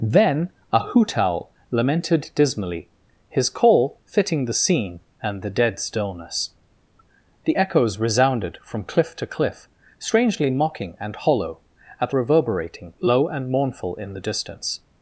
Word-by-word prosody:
Then 165 - +4 0.2
a - - +7
hoot 230 -2 +2
owl 85 -2 0 0.2
lamented 150 +6 +1
dismally, 100 - 0 0.4
his 125 -1 +1
call 225 - +4
fitting 180 -10 0
the 115 - -3
scene 100 - +2 0.2
and 100 -3 -5
the 105 - -4
dead 110 -1 +1
stillness; 95 -6 -4 0.9
the - - +2
echoes 120 - +2
resounded 115 -3 +2
from - - -8
cliff - - +1
to - - -5
cliff, - - -3 0.3
strangely 220 - +2
mocking 130 - -2
and 105 +1 -7
hollow, 80 0 0 0.4
at 125 +2 -2
reverberating 120 - 0
low 125 +5 +4
and 135 -5 -5
mournful 130 -9 -1
in 100 -2 -10
the 95 - -9
distance. - - -4
125 Hz, 135 wpm, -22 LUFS, 100-150 Hz, 0.9 s, a